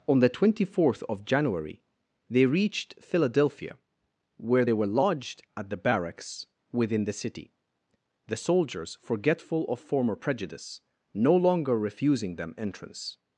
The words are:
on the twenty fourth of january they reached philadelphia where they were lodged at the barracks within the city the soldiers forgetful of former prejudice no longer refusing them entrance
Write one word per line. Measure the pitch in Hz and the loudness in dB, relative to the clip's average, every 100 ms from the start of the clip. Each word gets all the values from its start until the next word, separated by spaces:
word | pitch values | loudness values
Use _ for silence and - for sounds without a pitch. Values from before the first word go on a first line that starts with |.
| - | 4
on | 135 | 4
the | 123 | 4
twenty | - 202 214 | 4 2 2
fourth | 190 - 156 - - | -2 2 2 2 -6
of | 104 | -8
january | 104 135 147 87 78 - _ _ _ _ _ | 0 0 2 -2 -6 -12 _ _ _ _ _
they | 120 | 4
reached | 131 165 208 - - - | 4 4 0 -4 -10 -18
philadelphia | - 175 139 135 147 - - - _ _ _ _ _ _ | -4 0 2 2 2 -2 -14 -14 _ _ _ _ _ _
where | 113 127 | 2 2
they | 120 | 4
were | 110 101 | 2 2
lodged | 113 190 156 - - _ - | 2 2 0 -8 -18 _ -14
at | 98 | -10
the | 98 | -4
barracks | 123 107 85 - - - - _ _ | 0 0 -2 -10 -16 -16 -18 _ _
within | 120 113 110 | -2 0 0
the | 104 | -2
city | - 120 - - _ _ _ _ _ _ _ - | -4 -8 -10 -16 _ _ _ _ _ _ _ -10
the | 110 | -6
soldiers | - 180 147 90 82 - | 0 0 0 -6 -12 -14
forgetful | - 110 135 165 - 160 170 | -6 -2 0 -2 -4 -4 -4
of | - | -6
former | - 139 120 | -2 0 0
prejudice | 98 - 123 87 - - - _ _ _ | -2 -4 -4 -6 -10 -16 -18 _ _ _
no | 98 127 | 0 4
longer | 180 180 180 135 113 | 4 4 2 0 0
refusing | 104 - 147 127 101 85 | -2 -2 0 0 -2 -6
them | 82 - | -10 -6
entrance | 107 - - - - - _ | -8 -8 -16 -14 -16 -16 _